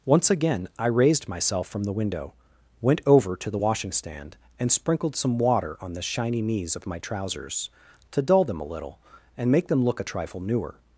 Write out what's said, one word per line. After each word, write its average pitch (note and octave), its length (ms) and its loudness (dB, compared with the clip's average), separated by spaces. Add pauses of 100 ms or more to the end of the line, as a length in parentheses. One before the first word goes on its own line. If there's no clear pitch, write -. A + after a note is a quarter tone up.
Once D#3+ 260 6
again C#3+ 360 0 (120)
I A2+ 80 0
raised B2+ 420 4
myself F2+ 380 -2
from G#2 160 -4
the G2+ 80 -2
window, F#2+ 420 -4 (480)
went C3 240 2
over B2+ 300 6
to - 160 -8
the G2+ 80 -4
washing G#2 340 0
stand, D2 460 -10 (200)
and B2 140 0
sprinkled D#3+ 460 0
some B2 200 0
water A2+ 440 2
on F2+ 120 -8
the F2 80 -8
shiny A#2 400 -2
knees G#2+ 360 -2
of - 100 -10
my F2 120 -6
trousers E2+ 680 -8 (440)
to C#3+ 100 0
dull F#3 220 4
them F2 160 -6
a D2 40 -6
little D2+ 340 -10 (380)
and B2 140 0
make C#3+ 160 4
them C3+ 160 2
look A#2+ 160 0
a G2 60 -6
trifle F2+ 340 -8
newer. F#2+ 400 -4 (180)